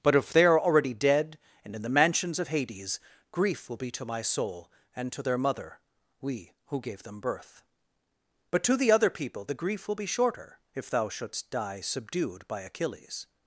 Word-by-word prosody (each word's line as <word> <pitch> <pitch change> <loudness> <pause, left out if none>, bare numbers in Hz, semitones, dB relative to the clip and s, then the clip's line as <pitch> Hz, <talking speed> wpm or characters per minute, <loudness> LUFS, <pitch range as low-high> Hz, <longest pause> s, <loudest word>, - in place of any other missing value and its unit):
But 145 0 +6
if 140 - +4
they 165 +2 +9
are 165 -2 +8
already 155 -6 +4
dead, 145 +6 +3 0.3
and 105 +1 -11
in 110 - -8
the 115 - -5
mansions 165 +5 +4
of 175 - -2
Hades, 115 - -3 0.3
grief 185 -4 0
will 120 - -7
be 125 0 -6
to 130 - -6
my 115 -1 -5
soul, 85 -6 -2 0.3
and 125 0 -5
to 140 - -6
their 125 -2 +1
mother, 135 +1 -2 0.4
we 130 -9 -6 0.2
who 140 -2 -4
gave 110 -5 -9
them 105 0 -13
birth. - - -6 0.9
But 180 - +1
to 255 +2 +5
the 260 -4 +3
other 220 +1 +7
people 125 -9 -7
the 145 - -4
grief 195 +5 -4
will 210 - -1
be 210 -1 -6
shorter, 245 +5 -1
if - - -8
thou - - +1
shouldst - - -7
die, 100 -2 -5
subdued 110 - -4
by 100 - -6
Achilles. 95 - -7
140 Hz, 195 wpm, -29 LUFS, 115-170 Hz, 0.9 s, they